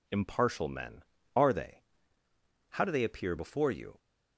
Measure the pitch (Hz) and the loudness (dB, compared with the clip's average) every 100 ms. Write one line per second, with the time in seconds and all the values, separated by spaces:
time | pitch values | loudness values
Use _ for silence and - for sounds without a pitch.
0 | _ 104 101 - 120 - 78 65 60 58 | _ -2 0 2 2 2 -4 -4 -10 -14
1 | - _ _ 120 143 92 64 - _ _ | -20 _ _ 4 4 4 -6 -16 _ _
2 | _ _ _ _ _ _ _ - 202 147 | _ _ _ _ _ _ _ -2 0 2
3 | 113 - 95 82 82 139 147 78 50 - | -2 -2 -4 -2 -4 0 0 0 -10 -18
4 | _ _ _ | _ _ _